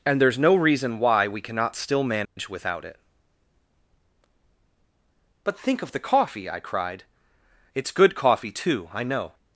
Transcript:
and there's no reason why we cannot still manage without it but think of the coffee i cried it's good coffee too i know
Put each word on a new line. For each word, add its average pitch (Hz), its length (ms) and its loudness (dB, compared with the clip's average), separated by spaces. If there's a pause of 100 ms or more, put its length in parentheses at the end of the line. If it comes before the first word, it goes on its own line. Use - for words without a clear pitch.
and 139 160 2
there's 127 180 4
no 165 160 6
reason 135 440 0
why 110 280 4
we 104 140 -6
cannot 113 340 -4
still 139 280 -2
manage 110 460 -6
without 90 360 -6
it 82 140 -16 (2500)
but 202 160 -4
think 262 220 -2
of 156 100 -10
the 135 80 -6
coffee 139 500 -2
i 85 100 -8
cried 90 440 -6 (720)
it's 131 160 -6
good 185 240 4
coffee 117 360 2
too 98 420 -4
i 104 100 -6
know 123 300 -6 (220)